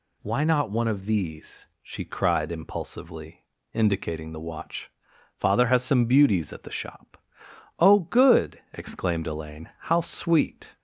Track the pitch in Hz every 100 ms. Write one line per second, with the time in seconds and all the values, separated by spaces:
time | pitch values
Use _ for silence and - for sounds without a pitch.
0 | _ _ - 120 156 151 113 107 113 101
1 | 98 110 85 78 - - - _ - -
2 | 87 - 92 82 78 82 82 85 78 -
3 | 82 82 78 - _ _ _ 117 110 98
4 | - 80 80 80 82 80 - - - _
5 | _ _ _ _ 95 104 120 123 - 127
6 | 117 131 143 95 78 - - - - -
7 | - - _ _ - - - - 185 208
8 | 170 240 269 156 85 - _ - - -
9 | 92 85 80 78 76 76 85 _ - 170
10 | - - - 165 110 _ - _